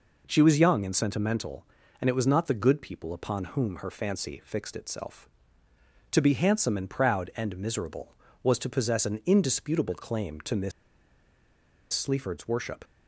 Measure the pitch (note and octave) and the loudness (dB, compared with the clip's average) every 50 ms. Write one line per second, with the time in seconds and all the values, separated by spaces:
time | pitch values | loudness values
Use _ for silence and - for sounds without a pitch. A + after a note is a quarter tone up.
0 | _ _ _ _ _ - - D#3 D3+ D#3+ D3+ D3 E3 F3+ D#3+ A2 G2 F#2 F#2 - | _ _ _ _ _ 0 4 6 6 6 8 6 6 6 6 2 0 -2 -2 -2
1 | A#2 G#2 F2+ G#2+ G#2 A2+ A2+ A2 - E2 C#2 - _ _ _ _ _ _ _ _ | -2 -2 -2 -2 0 0 0 -2 -2 -6 -10 -10 _ _ _ _ _ _ _ _
2 | B2 B2+ B2 C3 A#2 C3+ C#3+ D#3+ E3+ - B2+ G#2+ F#2+ B2 C#3+ D3+ - - F#2 - | -2 0 0 2 2 4 4 2 2 0 -2 4 4 4 4 4 -2 -12 -12 -8
3 | - E2 F2 - - - G#2 G2 F2+ - - C#3+ B2+ G#2 F2+ - - F#2+ - - | -8 -8 -8 -8 -6 -4 -4 -4 -4 -4 -2 -2 -2 -2 -2 -6 -8 -10 -6 -6
4 | A2+ G#2 G2 - - - C#2+ C2+ _ - - G#2+ - - - - - - - - | -4 -4 -4 -4 -6 -8 -10 -12 _ -6 -6 -6 -6 -6 -12 -12 -10 -10 -10 -10
5 | - - - - - _ _ _ _ _ _ _ _ _ _ _ _ _ _ _ | -10 -12 -12 -16 -20 _ _ _ _ _ _ _ _ _ _ _ _ _ _ _
6 | _ _ - D#3+ C3+ C#3+ C#3 G2+ E3 G3 G#3+ G#3 - B2+ G#2+ F#2+ F#2+ F#2 - - | _ _ 0 4 4 4 2 4 4 2 2 2 2 0 0 -2 -4 -6 -2 2
7 | C3+ B2 G#2+ F#2+ F2+ - - - A2+ G#2 F#2 F2+ G2 A2+ A2+ A2 F2 D#2 - D#2+ | 2 2 2 0 -2 -6 -6 -6 -6 -4 -4 -4 -6 -4 -4 -4 -6 -6 -8 -10
8 | - - _ _ _ - _ _ - B2+ B2 - - C3 - C3+ A2+ A#2 A#2 A2 | -12 -12 _ _ _ -20 _ _ 2 2 2 2 0 -4 -2 -2 0 0 0 0
9 | - G#2+ G#2 G#2+ _ F3 G3 G#3 E3 C3+ - - _ - D#3 E3 A#2 F#2 F2+ - | 0 -2 -4 -2 _ 4 4 4 4 2 -2 -4 _ -2 -2 0 0 -2 -4 -8
10 | - - A2+ A2 G#2 D#2+ D#2 D#2 - - A#2+ G2+ F#2+ G2+ - _ _ _ _ _ | -6 -6 -4 -4 -4 -4 -8 -10 -4 -2 -2 -2 -2 -4 -6 _ _ _ _ _
11 | _ _ _ _ _ _ _ _ _ _ _ _ _ _ _ _ _ _ - - | _ _ _ _ _ _ _ _ _ _ _ _ _ _ _ _ _ _ -6 -6
12 | - C#3+ C3+ C3+ - G2 F2 - - - A#2 A#2+ - - - - - _ _ _ | -2 -2 -2 -2 -2 -6 -8 -8 -4 -4 -4 -2 -2 -6 -10 -12 -14 _ _ _
13 | _ | _